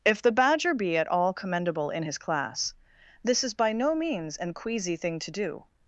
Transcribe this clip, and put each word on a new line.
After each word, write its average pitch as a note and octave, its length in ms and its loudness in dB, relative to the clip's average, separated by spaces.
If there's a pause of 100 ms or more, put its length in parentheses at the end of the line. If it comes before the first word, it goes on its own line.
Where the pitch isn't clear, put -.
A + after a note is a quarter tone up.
If G#3+ 180 4
the A#3+ 100 6
badger D4+ 420 4
be F#3+ 240 0
at D#3+ 100 2
all F3+ 260 2
commendable F3 580 -2
in E3 120 -2
his D#3 160 -4
class - 560 -4 (500)
this B3 200 0
is B3 100 -4
by A3 200 2
no B3+ 200 0
means B3 440 -4
an F3 160 -4
queasy G3 420 -4
thing E3 240 -4
to D#3+ 120 -10
do. F3+ 340 -6 (220)